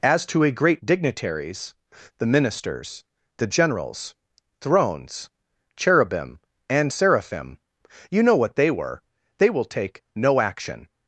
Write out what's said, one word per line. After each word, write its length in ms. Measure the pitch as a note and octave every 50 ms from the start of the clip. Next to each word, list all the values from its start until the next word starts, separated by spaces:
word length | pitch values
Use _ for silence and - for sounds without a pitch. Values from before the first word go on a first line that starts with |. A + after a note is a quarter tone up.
| -
As 220 | C3 D#3 F3 -
to 160 | - - E3 D3+
a 80 | D3
great 340 | B2 - C#3+ E3+ E3+ - -
dignitaries, 880 | G2+ F3 F#3+ E3 C3+ - - - F#2 D#2+ D#2 D2 D#2+ F#2+ - - - _ _ _ _ - - - - _
the 80 | _ A2+
Ministers, 760 | A2+ B2+ D3 C#3 A2 - - - F#2+ C#2 B1 C2+ - - - _ _ _ _ _ _ _
the 100 | - A#2+
Generals, 680 | G2+ - - E3+ D#3+ B2 F#2 C#2+ A#1+ G#1+ - - - _ _ _ _ _ _ _ _ _ _
Thrones, 680 | - C#3 E3 G3 D3+ G#2 E2 C#2+ C2 C#2 - - - _ _ _ _ _ _ _ _ _ _
Cherubim, 640 | - - F#3 F#3 D#3 A#2+ F2 F#2 E2+ C#2 B1 B1 - _ _ _ _ _ -
and 240 | C3 D3 D3+ C#3
Seraphim, 680 | - - F#3+ G3 D#3 A2 - - - D#2+ C2 C2 C2 _ _ _ _ _ _ _ - - - _
you 120 | F3 G#3 A#3
know 140 | A#3+ A3+
what 180 | D3 A2+ G#2 _
they 140 | - C#3+ D#3+
were; 300 | C3+ E2+ C#2+ B1+ B1 - _ _ _ _ _ _ _
they 120 | _ F#3+ A#3
will 160 | G#3 C3+ A2
take 380 | - - C3 G2+ G2 _ - _ _ _
no 260 | A2 A#2 C#3 C#3 B2+
action. 480 | A2 G2 F#2+ - - - C2+ A1+ D2+ _ _ _ _